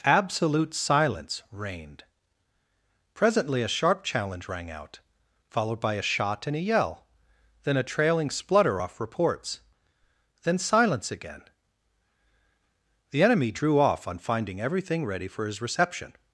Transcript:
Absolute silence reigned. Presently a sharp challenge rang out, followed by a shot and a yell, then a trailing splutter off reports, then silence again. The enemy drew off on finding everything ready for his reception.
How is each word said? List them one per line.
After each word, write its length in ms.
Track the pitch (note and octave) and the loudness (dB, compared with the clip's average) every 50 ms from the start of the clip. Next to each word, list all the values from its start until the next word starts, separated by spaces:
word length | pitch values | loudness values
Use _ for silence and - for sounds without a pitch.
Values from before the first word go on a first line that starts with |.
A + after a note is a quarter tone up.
| - | 6
Absolute 680 | C#3 D3+ F#3+ G3 F#3 - - F3 D#3+ C#3+ D#3 D#3+ D#3 - | 6 4 4 4 0 -4 -2 0 2 2 2 0 -2 -4
silence 680 | - - - D3 C#3+ D#3 C#3+ G#2+ D#2+ D2 - - - - _ | -8 0 2 4 4 4 2 0 -4 -8 -10 -10 -12 -12 _
reigned. 540 | - G2+ G#2 G2+ F#2 E2+ D#2 D2 D2 - - _ _ _ _ _ _ _ _ _ _ _ _ _ _ _ _ _ _ _ _ _ _ | -10 -8 -8 -8 -8 -10 -12 -14 -18 -20 -20 _ _ _ _ _ _ _ _ _ _ _ _ _ _ _ _ _ _ _ _ _ _
Presently 480 | - - A3 A3 A3 - D3 C3+ B2 | 2 2 4 4 2 -2 0 0 0
a 60 | A2+ | 0
sharp 360 | A2 - - D#3+ E3+ G3 F#3+ - | 0 -2 2 2 2 2 2 -2
challenge 440 | - - A#2+ G2+ G2 F#2 F2+ - | -4 -2 -2 -2 -2 -6 -8 -8
rang 240 | - F#2 F2 E2+ E2+ | -8 -8 -8 -8 -10
out, 280 | D#2+ D#2 D2+ - - - _ _ _ _ _ _ _ _ _ | -12 -12 -14 -16 -20 -20 _ _ _ _ _ _ _ _ _
followed 320 | _ - A#2 A2 A2 A2+ A2 | _ -4 -2 -2 -2 -4 -2
by 140 | - A2 G#2+ | -2 -2 -2
a 80 | G2+ | -2
shot 460 | - - - - G#2+ G2+ G#2 - - | -2 -2 -2 0 0 -2 -2 -4 -4
and 80 | D3 D3 | -6 -4
a 40 | D#3 | -4
yell, 460 | F3 G#3 A3+ G#3 A#2+ E2 F2 - _ _ _ _ _ _ _ _ _ _ _ _ _ | -2 0 0 0 0 0 -6 -12 _ _ _ _ _ _ _ _ _ _ _ _ _
then 140 | D3 C#3 | -2 0
a 60 | C3+ B2+ | 0 -2
trailing 480 | - - - D3+ D#3+ E3 E3 D#3 C3 | -2 -2 0 2 2 2 0 0 -2
splutter 500 | - - - - F3+ G3+ G3 C#3 G2+ F#2 | -4 -6 -4 4 4 4 4 4 2 0
off 200 | F#2 - - - | -4 -6 -6 -10
reports, 600 | A#2 G#2+ - - E3+ D3+ F#2 - - - - - _ _ _ _ _ _ _ _ _ _ _ _ _ _ _ _ - | -10 -8 -2 0 0 0 0 -4 -8 -12 -12 -12 _ _ _ _ _ _ _ _ _ _ _ _ _ _ _ _ -2
then 140 | E3 F3 | -2 -2
silence 540 | F#3 - - - A3 A#3+ G#3+ D3 G#2+ - - | -2 0 2 4 4 6 4 2 -2 -4 -8
again. 300 | G#2+ F2+ - D#2+ D2 - - _ _ _ _ _ _ _ _ _ _ _ _ _ _ _ _ _ _ _ _ _ _ _ _ _ _ _ _ _ _ _ _ _ | -10 -10 -10 -16 -16 -16 -20 _ _ _ _ _ _ _ _ _ _ _ _ _ _ _ _ _ _ _ _ _ _ _ _ _ _ _ _ _ _ _ _ _
The 120 | - C#3 | 2 4
enemy 300 | F3 A#3 B3 F3 C3 A2+ | 4 4 4 4 2 0
drew 260 | F#2 - D3 D#3 D3+ | -2 0 0 4 4
off 300 | C#3+ C#3+ A#2+ E2+ - - | 6 6 4 2 0 -4
on 120 | - F2 F2+ | -8 -8 -6
finding 420 | - - A#2 A2+ A2 G2 F#2+ F#2 | -4 -2 -2 -2 -2 -4 -6 -6
everything 420 | A2 C3+ F3 F#3+ F3+ - E3 E3 D3+ | -4 -4 -4 -4 -4 -2 -4 -4 -2
ready 240 | G#2+ F#2+ F#2 F#2 | -4 -4 -6 -6
for 180 | F#2+ - - A2 | -8 -6 -6 -6
his 140 | G#2+ G#2 G2+ | -6 -6 -6
reception. 540 | A#2 A#2 - - - - - - - - - _ _ _ | -6 -6 2 0 0 0 0 -12 -12 -14 -18 _ _ _